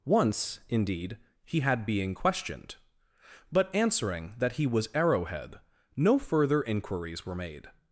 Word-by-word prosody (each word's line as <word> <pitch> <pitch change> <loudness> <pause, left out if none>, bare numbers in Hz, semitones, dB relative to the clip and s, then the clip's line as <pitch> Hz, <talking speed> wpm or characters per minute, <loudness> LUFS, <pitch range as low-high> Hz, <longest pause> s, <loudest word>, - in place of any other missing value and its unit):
Once, 110 -1 +2
indeed, 100 -2 -2 0.3
he 165 - 0
had 130 -6 +1
being 100 -3 -1
questioned; - - -2 0.8
but 190 0 +3
answering 105 - +1
that 125 0 0
he 155 -2 0
was 110 -3 +1
Arrowhead, 155 - 0 0.4
no 210 - +6
further 150 - +2
inquiries 90 -7 -5
were 90 - -6
made. 85 -5 -9
110 Hz, 130 wpm, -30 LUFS, 95-150 Hz, 0.8 s, no